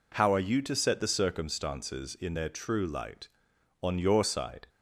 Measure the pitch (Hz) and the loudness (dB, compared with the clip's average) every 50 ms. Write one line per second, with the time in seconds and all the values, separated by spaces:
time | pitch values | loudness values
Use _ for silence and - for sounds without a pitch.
0 | _ _ - - 107 101 98 98 95 95 117 139 139 - 139 - - 131 113 - | _ _ 0 2 4 6 6 4 2 2 0 0 0 -2 -4 0 2 0 0 0
1 | 110 107 - - 98 90 - - 80 76 - - - 76 71 67 - - - 67 | 0 -2 2 2 2 0 0 -2 -6 -6 -6 -4 -4 -6 -6 -6 -8 -8 -8 -8
2 | 67 67 - - 98 90 85 82 80 78 - - - - 113 107 95 82 71 65 | -8 -10 -10 -8 -6 -4 -2 -2 -4 -4 -6 -8 -4 -2 0 0 0 -2 -2 -6
3 | 55 55 - _ - - _ _ _ _ _ _ _ _ _ _ - 90 90 90 | -6 -8 -12 _ -18 -20 _ _ _ _ _ _ _ _ _ _ -2 0 0 4
4 | 87 95 104 110 98 - - - 65 64 58 - - _ _ _ | 4 6 6 6 4 2 0 -2 -4 -6 -10 -14 -18 _ _ _